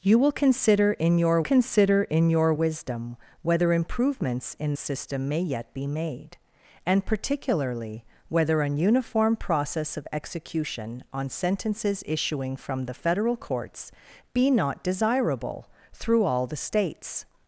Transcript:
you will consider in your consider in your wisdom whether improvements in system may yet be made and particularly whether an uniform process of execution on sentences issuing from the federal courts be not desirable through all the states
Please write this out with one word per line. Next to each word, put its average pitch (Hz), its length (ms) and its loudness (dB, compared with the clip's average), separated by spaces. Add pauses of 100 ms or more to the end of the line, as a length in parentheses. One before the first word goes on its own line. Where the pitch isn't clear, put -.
you 202 140 6
will 277 140 4
consider 208 640 2
in 170 260 2
your 165 220 4
consider 202 640 4
in 165 260 2
your 160 220 4
wisdom 127 640 -4 (260)
whether 170 300 2
improvements 170 880 0
in 147 200 -2
system 135 500 -6
may 151 140 0
yet 131 320 -4
be 139 120 -6
made 156 520 -6 (480)
and 190 180 2
particularly 127 1000 -2 (240)
whether 160 340 2
an 143 160 0
uniform 220 580 2
process 156 640 -2
of 143 140 -8
execution 147 1000 -6
on 135 180 -4
sentences 202 760 -2
issuing 135 500 -4
from 131 300 -4
the 123 80 -8
federal 208 420 0
courts - 560 -6 (420)
be 254 180 2
not 156 320 0
desirable 185 840 -2 (260)
through 226 300 2
all 127 220 0
the 151 100 -8
states - 680 -4 (220)